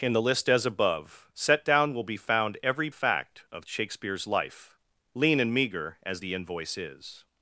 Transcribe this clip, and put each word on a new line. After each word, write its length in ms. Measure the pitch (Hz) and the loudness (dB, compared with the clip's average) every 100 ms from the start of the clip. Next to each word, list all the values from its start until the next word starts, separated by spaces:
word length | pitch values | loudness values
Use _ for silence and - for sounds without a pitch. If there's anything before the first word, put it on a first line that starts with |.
In 120 | 127 | 2
the 80 | 113 | 2
list 280 | 117 131 - | 2 2 4
as 160 | 127 | 4
above 640 | 120 98 101 80 76 - _ | 2 2 2 2 -6 -20 _
set 280 | - - 151 | -4 2 2
down 300 | - 147 147 | 4 4 4
will 100 | 120 | -2
be 140 | 107 104 | -6 -8
found 400 | - 113 107 101 | 0 2 2 0
every 260 | 127 135 156 | -2 -2 -4
fact 540 | - 127 85 - - _ | -2 0 0 -4 -18 _
of 140 | 85 - | -16 -8
Shakespeare's 600 | - 110 - 104 95 104 | -6 -6 -4 -6 -6 0
life, 520 | 101 67 - - _ _ _ _ | 0 0 -10 -20 _ _ _ _
lean 260 | 123 156 147 | 0 2 4
and 140 | 117 | 2
meager 460 | 123 127 92 78 - | 0 0 -4 -8 -10
as 220 | 95 90 | -10 -8
the 120 | 92 | -6
invoice 440 | 92 87 85 80 - | -6 -6 -8 -6 -8
is. 480 | 80 67 - - _ _ | -8 -10 -18 -20 _ _